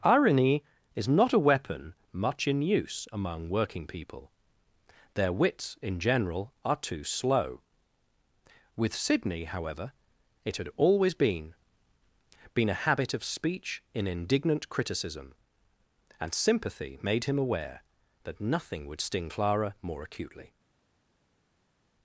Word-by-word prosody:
Irony 145 - +7 0.3
is - - -3
not 215 - +6
a - - +7
weapon 135 - +2 0.2
much - - -1
in 140 0 +2
use 205 +6 0
among 85 -5 -5
working 95 -4 -1
people; - - -13 0.8
their - - +1
wits - - 0
in 95 -2 -5
general 105 -1 0
are 145 - +3
too 90 - -6
slow. 125 - +1 1.1
With 115 -1 0
Sidney, 95 - +1
however, 80 -3 -7 0.5
it - - -3
had - - -7
always 190 -1 +5
been 80 - 0 1.0
been 115 -3 +4
a 100 - -2
habit 140 -4 +2
of - - -3
speech 175 +4 -3
in 110 -5 -2
indignant 135 - 0
criticism, 65 -1 -4 0.8
and 80 +1 -6
sympathy 215 - +1
made 105 +4 +1
him 140 0 0
aware 135 -3 -2 0.4
that - - -11
nothing 70 - -3
would 75 +1 -5
sting 85 -3 -2
Clara 105 +3 0
more 85 -3 -7
acutely. - - -13
110 Hz, 125 wpm, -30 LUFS, 85-140 Hz, 1.1 s, Irony